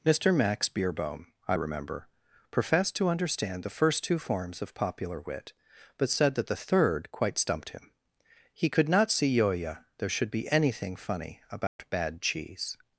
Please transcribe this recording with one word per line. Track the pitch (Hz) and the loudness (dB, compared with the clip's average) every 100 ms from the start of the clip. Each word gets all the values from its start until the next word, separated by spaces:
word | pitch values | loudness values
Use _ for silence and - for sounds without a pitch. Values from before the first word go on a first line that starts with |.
Mister | 156 151 190 | 4 4 4
Max | 175 104 107 - | 4 4 2 -2
Beerbohm, | - 92 82 76 73 82 _ - | 0 0 0 -4 -6 -14 _ -2
I | |
remember, | 85 78 76 71 76 - _ _ _ _ | 0 0 -4 -6 -8 -10 _ _ _ _
professed | - - 160 196 - | -2 2 2 2 0
to | 185 | 0
understand | 170 175 - 98 92 | 0 -2 -2 -4 -4
the | 98 - | -8 2
first | 156 151 | 2 2
two | - 165 | -2 -4
forms | - 101 90 90 | 0 -2 -2 -8
of | 98 | -10
popular | - 98 - 90 82 | -4 -4 -2 -6 -6
wit, | 73 67 - _ _ - - - | -6 -10 -10 _ _ -20 -20 -2
but | 139 | -2
said | - 143 135 | 4 2 2
that | - | -2
the | 104 | -4
third | - 190 123 78 - | 2 4 4 2 -6
quite | - 107 - | -2 -2 0
stumped | - 80 - | -2 -2 -4
him. | - - _ _ _ _ _ _ | -14 -16 _ _ _ _ _ _
He | - 160 | -4 2
could | - 151 | 2 4
not | 185 214 | 4 4
see | - 143 120 | 2 2 4
yoya | 104 90 82 76 _ - | 4 2 -4 -8 _ -6
there | 101 | -4
should | - 113 | -2 -2
be | - - | -2 0
anything | 151 151 - 95 90 | 4 4 0 -8 -8
funny | - 92 80 87 _ | -6 -6 -6 -12 _
about | - 95 - - | -6 -6 -6 -6
bad | 90 80 82 | -2 -2 -4
cheese. | - 78 76 90 - - _ | -6 -4 -10 -10 -12 -12 _